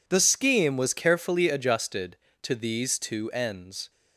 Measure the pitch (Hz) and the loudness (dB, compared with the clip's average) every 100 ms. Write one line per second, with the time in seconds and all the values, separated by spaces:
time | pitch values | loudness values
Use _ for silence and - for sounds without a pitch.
0 | _ 190 - - 269 247 151 131 127 - | _ 2 4 4 2 4 4 2 -2 0
1 | 170 170 - 175 170 143 127 113 - 101 | 2 2 2 0 2 2 0 0 -2 -6
2 | 92 - _ _ - 120 113 113 127 - | -8 -12 _ _ -6 -4 -2 -2 -2 -4
3 | - 110 110 120 120 95 90 95 - _ | -4 -6 -4 -4 -4 -6 -12 -14 -14 _
4 | _ | _